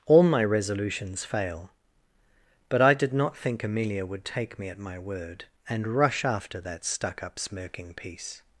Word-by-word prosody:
All 160 Hz, +3 st, +11 dB
my 165 Hz, -10 st, +5 dB
resolutions 100 Hz, -2 st, -1 dB
fail. 90 Hz, -3 st, -5 dB, 1.0 s
But 125 Hz, -, +3 dB
I 135 Hz, +2 st, +10 dB
did 140 Hz, -1 st, 0 dB
not 140 Hz, +2 st, +1 dB
think 120 Hz, -2 st, -3 dB
Amelia 105 Hz, -3 st, -2 dB
would 95 Hz, +1 st, -10 dB
take 115 Hz, -2 st, -5 dB
me 100 Hz, -, -8 dB
at 95 Hz, +2 st, -11 dB
my 95 Hz, -2 st, -10 dB
word, 90 Hz, -2 st, -9 dB, 0.2 s
and 110 Hz, 0 st, -3 dB
rush 145 Hz, -2 st, +4 dB
after -, -, -2 dB
that -, -, -10 dB
stuck -, -, -2 dB
up, -, -, -10 dB
smirking 90 Hz, -3 st, -8 dB
piece. -, -, -11 dB
105 Hz, 165 wpm, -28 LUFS, 95-120 Hz, 1.0 s, All